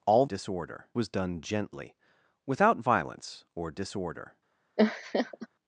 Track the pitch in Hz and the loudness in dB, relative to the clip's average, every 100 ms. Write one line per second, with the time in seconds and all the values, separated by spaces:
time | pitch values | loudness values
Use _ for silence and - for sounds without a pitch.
0 | - 113 139 98 - 90 73 - - 120 | 6 4 4 -2 -4 -6 -6 -12 -6 -4
1 | 107 101 90 87 73 104 101 71 - _ | -2 -2 -2 -4 -2 -4 -4 -8 -14 _
2 | _ _ _ _ - 131 208 101 123 107 | _ _ _ _ -6 4 4 4 4 4
3 | 67 - - - _ - 82 78 95 104 | 2 -10 -16 -16 _ -6 -6 -6 -6 -4
4 | 87 71 - _ _ _ _ - 214 - | -6 -6 -14 _ _ _ _ 2 2 2
5 | - - 247 - - _ | -4 -4 -4 -8 -16 _